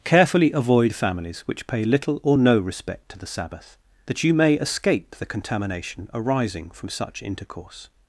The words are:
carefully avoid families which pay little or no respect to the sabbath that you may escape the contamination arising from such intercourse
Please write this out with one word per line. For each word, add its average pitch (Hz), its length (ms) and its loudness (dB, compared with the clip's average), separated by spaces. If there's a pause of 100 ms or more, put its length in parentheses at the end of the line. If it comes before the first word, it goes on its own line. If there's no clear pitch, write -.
carefully 175 480 6
avoid 120 440 4
families 87 500 -4
which - 220 -8
pay 110 180 -2
little 139 380 0
or 143 140 4
no 123 220 6
respect - 520 -6
to - 80 -16
the 95 80 -12
sabbath - 500 -10 (300)
that - 180 -4
you 165 80 6
may 156 220 4
escape - 640 -2
the - 100 -10
contamination 98 880 -8
arising 110 560 -4
from - 180 -14
such - 340 -10
intercourse - 680 -12 (180)